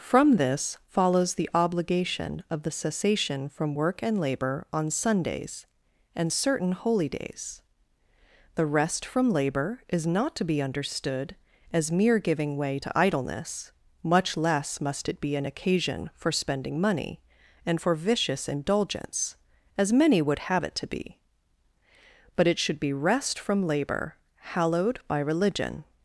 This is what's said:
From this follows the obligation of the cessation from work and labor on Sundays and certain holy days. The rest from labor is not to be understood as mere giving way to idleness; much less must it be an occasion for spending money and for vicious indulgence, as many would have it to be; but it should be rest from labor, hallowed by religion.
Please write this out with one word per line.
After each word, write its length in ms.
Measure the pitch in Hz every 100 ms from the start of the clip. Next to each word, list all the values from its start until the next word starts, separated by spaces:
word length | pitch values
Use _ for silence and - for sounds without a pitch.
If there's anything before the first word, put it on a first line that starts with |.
From 340 | - 254 302
this 420 | 214 131 139 - - _
follows 480 | - 180 180 180
the 140 | - 160
obligation 880 | 170 175 175 170 180 180 - - 151 -
of 140 | 151
the 80 | 156
cessation 760 | - 156 - 202 214 - 139 139
from 280 | - 156
work 280 | 143 160 196
and 160 | 226 214
labor 480 | 143 127 131 139 -
on 180 | 156 156
Sundays 800 | - 233 202 147 69 - - - _ _ _ _ -
and 160 | 165
certain 400 | - 277 277 180
holy 360 | 185 226 226 147
days. 540 | - - - - - _ _ _ _ _ _ _ _ _ -
The 100 | 156
rest 400 | 151 160 - -
from 240 | 254 254
labor 540 | 156 139 135 156 247 -
is 200 | 175 160
not 260 | 180 294 -
to 80 |
be 200 | 175 147
understood 720 | 135 139 139 - 147 131 139 - _ _ -
as 200 | 170 156
mere 260 | 175 220 226
giving 380 | - 151 147 143
way 240 | 143 139
to 180 | - -
idleness; 760 | 190 156 127 - 165 - - _ _ _
much 340 | 165 180 190 160
less 440 | 160 151 147 -
must 300 | 143 143 -
it 100 | 180
be 160 | 147 143
an 80 |
occasion 640 | 139 - 190 185 151 90 160
for 180 | _ 170
spending 480 | 156 - 135 135 147
money 400 | 208 180 - - _ _ _ _ -
and 120 | 165
for 200 | 180 160
vicious 520 | 180 233 - 139 -
indulgence, 880 | 143 147 208 202 - - - - - _ _ _ -
as 180 | 202
many 280 | 247 320 196
would 180 | 147 143
have 220 | - 185
it 140 | - -
to 100 | -
be; 320 | - - - _ _ _ _ _ _ _ _ - - _ -
but 100 | 170
it 140 | 165
should 180 | - 151
be 140 | 147
rest 480 | 139 156 254 - -
from 260 | - 202 180
labor, 500 | 147 - - 156 - _ _
hallowed 600 | - 185 165 170 202 254 -
by 120 | 151
religion. 680 | 147 165 202 - 62 - - _